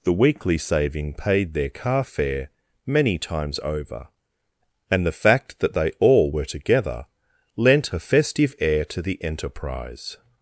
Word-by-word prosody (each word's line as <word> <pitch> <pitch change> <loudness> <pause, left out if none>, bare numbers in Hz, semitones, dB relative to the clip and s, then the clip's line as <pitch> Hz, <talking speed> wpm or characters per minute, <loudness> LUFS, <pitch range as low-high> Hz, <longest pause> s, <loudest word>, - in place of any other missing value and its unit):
The 90 - +2
weekly 90 - +2
saving 75 -1 -2
paid 95 -1 0
their 75 -3 -2
car 130 +2 -1
fare 70 - -4 0.4
many 135 - +2
times 75 -3 -5
over, 75 -1 -7 0.8
and 95 -2 +2
the 85 - +1
fact - - +3
that - - 0
they - - 0
all 70 - +6
were 75 -1 -3
together - - -1 0.5
lent 130 +5 +4
a 90 - -3
festive 145 - +2
air 75 -1 +1
to - - -7
the 95 -1 -5
enterprise. 65 -6 -8
80 Hz, 145 wpm, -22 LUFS, 75-115 Hz, 0.8 s, all